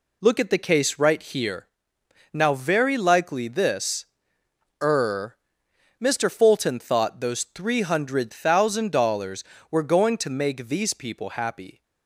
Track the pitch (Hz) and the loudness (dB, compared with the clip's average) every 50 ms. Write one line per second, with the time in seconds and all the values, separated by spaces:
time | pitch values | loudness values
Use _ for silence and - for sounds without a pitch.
0 | _ _ _ _ 185 220 240 - 240 - 202 180 - - 175 147 135 - - - | _ _ _ _ 2 2 2 2 -2 -2 -2 -4 2 2 2 2 2 0 0 2
1 | 147 151 160 156 - - - 139 120 104 92 90 _ _ _ _ _ _ _ _ | 2 2 2 2 -4 -10 -6 -4 -4 -4 -4 -8 _ _ _ _ _ _ _ _
2 | _ _ _ _ _ _ - 151 156 151 139 131 131 147 185 220 254 269 277 254 | _ _ _ _ _ _ -2 2 2 2 2 0 0 0 2 2 2 0 0 0
3 | 190 175 175 180 175 - 147 127 120 113 120 175 196 139 101 98 - - - - | 4 4 4 4 2 -2 -6 -6 -6 -4 -2 0 0 0 0 -2 -4 -6 -6 -8
4 | - _ _ _ _ _ _ _ _ _ _ _ _ _ _ _ 147 151 151 139 | -10 _ _ _ _ _ _ _ _ _ _ _ _ _ _ _ 0 2 2 2
5 | 123 107 101 98 98 117 _ _ _ _ _ _ _ _ _ _ _ _ _ _ | 0 0 -2 -6 -8 -10 _ _ _ _ _ _ _ _ _ _ _ _ _ _
6 | 226 269 - - 226 190 - - 226 220 214 - - 170 127 117 - - 127 117 | -2 -2 0 0 -2 -4 2 4 6 6 6 4 0 -4 -4 -4 -4 0 0 2
7 | 110 107 - 120 127 120 120 - - _ _ - 180 226 247 240 202 156 175 156 | 2 0 -4 -6 -6 -4 -4 -4 -8 _ _ -8 -4 -2 -2 -2 0 0 -2 -2
8 | 147 127 135 139 123 110 - - - 160 165 185 214 220 202 226 226 208 151 135 | -2 -2 -2 -4 -4 -4 -10 -4 0 2 4 4 2 2 0 -4 -4 0 2 2
9 | 120 113 107 101 98 95 95 95 - - - - - _ - 160 156 135 170 180 | 2 2 0 -2 -6 -8 -10 -12 -14 -18 -20 -20 -14 _ -2 -2 2 2 2 4
10 | 208 226 233 - - 151 131 135 143 143 135 123 123 113 147 185 220 - - - | 4 2 0 -2 -4 -6 -4 -2 -2 -2 -4 -6 -6 -4 -4 -2 -2 -4 -6 -6
11 | - 117 107 _ 104 98 - - 117 117 - - 95 92 - _ _ _ _ _ | -8 -10 -8 _ -10 -8 -6 -4 -6 -6 -6 -10 -18 -18 -20 _ _ _ _ _
12 | _ | _